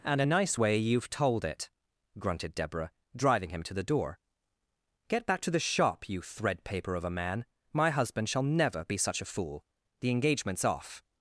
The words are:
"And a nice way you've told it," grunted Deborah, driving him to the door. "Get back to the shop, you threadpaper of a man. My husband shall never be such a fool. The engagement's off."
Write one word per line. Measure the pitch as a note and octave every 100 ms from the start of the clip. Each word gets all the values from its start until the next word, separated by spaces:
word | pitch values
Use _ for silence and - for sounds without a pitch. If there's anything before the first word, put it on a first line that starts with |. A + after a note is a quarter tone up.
"And | D#3+ C#3+
a |
nice | C#3 F3 G3
way | - A2 G#2+
you've | A2 A#2+ -
told | - C#3+ A2+
it," | E2 - - _ _ _ _ G#2
grunted | G2+ E2+ E2
Deborah, | - D#2 E2 D#2+ _ _
driving | B2 C#3 A#2 F2+
him | E2
to | E2
the | F#2+
door. | F#2+ D3 D2 D2+ _ _ _ _ _ _ _ _ _
"Get | A3+
back | - F#3
to | -
the | E3
shop, | - - C#3+ E2 -
you | F#2
threadpaper | - - G#2 F#2 - F#2+ F#2+ F2+
of |
a | F2
man. | F2+ F2 G2+ - _ _
My | D3+ D#3+
husband | C#3+ A#2+ - G#2+
shall | C3
never | C#3 D#3+ C#3 E2
be | E2+ G2+
such | - -
a | F#2+
fool. | - E2 D2 _ _ _ _
The | B2
engagement's | B2 D3 C#3 G#2 F2+
off." | A#2 D2 - - _ _